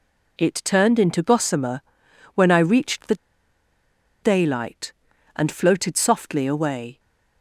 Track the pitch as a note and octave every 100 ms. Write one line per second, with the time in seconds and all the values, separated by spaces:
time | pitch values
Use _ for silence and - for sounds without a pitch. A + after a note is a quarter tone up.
0 | _ _ _ - E3 - - G3 G#3 A3+
1 | F3+ F3 E3 A#3+ - D#3+ B2+ B2+ _ _
2 | _ _ - - F3+ E3+ E3 B3 - -
3 | - G#3+ _ _ _ _ _ _ _ _
4 | _ _ - F#3+ E3 B2+ A2+ - - _
5 | _ _ _ - D3+ - - G3 F#3+ -
6 | - - - D3+ C3+ D3+ D#3 C3 A#2+ A#2+
7 | _ _ _ _